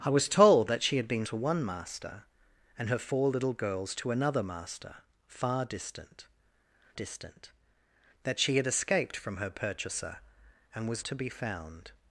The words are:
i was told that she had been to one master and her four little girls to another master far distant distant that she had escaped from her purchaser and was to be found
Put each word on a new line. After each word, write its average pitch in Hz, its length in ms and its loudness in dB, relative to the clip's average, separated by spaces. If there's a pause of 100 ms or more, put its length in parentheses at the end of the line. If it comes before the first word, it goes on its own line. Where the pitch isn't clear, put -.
i 139 60 2
was 139 200 4
told 185 380 10
that 117 160 0
she - 140 2
had 117 100 0
been 113 200 0
to - 80 -4
one 143 300 0
master 90 600 -8 (520)
and 110 120 -4
her 120 100 0
four 139 300 0
little 131 240 0
girls 98 440 -4
to 123 140 -4
another 131 320 0
master 85 540 -10 (300)
far 127 380 -2
distant - 640 -12 (640)
distant - 580 -14 (720)
that 131 160 -2
she 135 180 2
had 131 100 2
escaped - 500 0
from 101 200 -8
her 98 120 -4
purchaser - 680 -6 (560)
and 113 120 -4
was 113 180 -4
to 139 100 -6
be 131 140 -6
found 82 600 -8 (220)